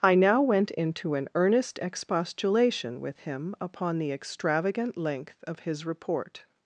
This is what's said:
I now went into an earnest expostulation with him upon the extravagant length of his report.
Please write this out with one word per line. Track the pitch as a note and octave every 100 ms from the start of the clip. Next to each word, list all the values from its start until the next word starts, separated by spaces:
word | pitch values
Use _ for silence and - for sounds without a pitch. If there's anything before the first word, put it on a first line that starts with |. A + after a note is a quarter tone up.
I | F#3+
now | F#3 F#3+ A#3+
went | C#4 G3 G3+
into | - D#3+ D#3+ E3
an | C#3+ C#3
earnest | E3+ F#3 A#3 B3 -
expostulation | F3+ - - F3 E3+ - G3 G#3+ B3 - A#2+ B2
with | C#3 -
him | D#3+ C3+ E3 G3+
upon | F3+ - F3 E3
the | D3+
extravagant | C#3 - - E3+ D#3 F#3 G#3+ A#3+ -
length | D#3 C3+ D3+ -
of | - E3
his | E3+ D3+
report. | E3 E3 - D#3 - - - _